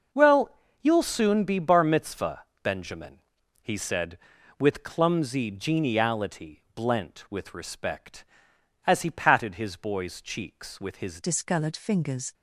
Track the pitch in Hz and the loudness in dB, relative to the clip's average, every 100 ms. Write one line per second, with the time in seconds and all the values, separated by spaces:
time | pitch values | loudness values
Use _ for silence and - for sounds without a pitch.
0 | _ 269 294 285 226 _ _ _ 285 339 | _ 6 6 6 2 _ _ _ 4 4
1 | - - 208 214 190 190 156 175 156 156 | 2 0 2 2 0 -2 4 6 6 2
2 | - - 85 69 _ _ 107 95 85 87 | 0 -6 -6 -6 _ _ -4 -4 -8 -12
3 | 78 - _ _ _ _ - 104 - 92 | -14 -18 _ _ _ _ -8 -8 -4 -4
4 | 85 - _ _ _ _ 143 - - - | -4 -10 _ _ _ _ 2 2 -12 0
5 | 170 170 139 135 110 98 156 160 147 107 | 2 2 -2 -4 -6 -6 -2 0 0 2
6 | 113 110 98 - 80 76 _ - 117 117 | 2 0 -6 -8 -18 -20 _ -6 -2 -2
7 | 80 - - 98 - 85 80 - 92 76 | -4 -14 -10 -10 -10 -14 -14 -8 -8 -8
8 | - - _ _ _ _ _ _ - 180 | -12 -20 _ _ _ _ _ _ 0 0
9 | 170 - 160 127 110 92 107 87 107 98 | 0 2 4 4 2 -8 -8 -8 -6 -4
10 | 90 - - - 85 _ - - 95 - | -6 -10 -12 -10 -10 _ -18 -10 -10 -8
11 | 101 82 175 160 - 175 151 - - 196 | -10 -8 -6 -6 -2 -2 -2 -6 -2 -2
12 | 143 131 - _ | -2 -6 -10 _